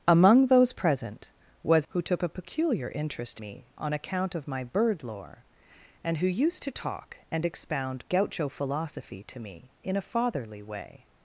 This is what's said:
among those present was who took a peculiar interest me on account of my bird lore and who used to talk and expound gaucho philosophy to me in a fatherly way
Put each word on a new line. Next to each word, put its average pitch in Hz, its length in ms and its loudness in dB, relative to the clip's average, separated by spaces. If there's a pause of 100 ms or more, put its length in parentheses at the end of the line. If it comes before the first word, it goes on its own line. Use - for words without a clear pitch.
among 196 400 8
those 254 260 6
present 131 580 -2 (320)
was 160 240 4
who 175 140 -2
took - 200 -2
a 175 60 0
peculiar 202 640 -2
interest 147 500 -6
me 107 280 -12 (100)
on 151 160 -4
account 185 420 -4
of 151 120 -4
my 131 180 -6
bird 202 380 0
lore 101 420 -10 (580)
and 165 140 0
who 170 100 0
used 233 360 -2
to 269 80 -4
talk - 460 -8 (140)
and 165 140 -2
expound 135 640 -4
gaucho 180 400 0
philosophy 139 760 -6
to - 160 -12
me 104 320 -12 (120)
in 185 120 -4
a 196 60 0
fatherly 135 600 -4
way 104 460 -10 (180)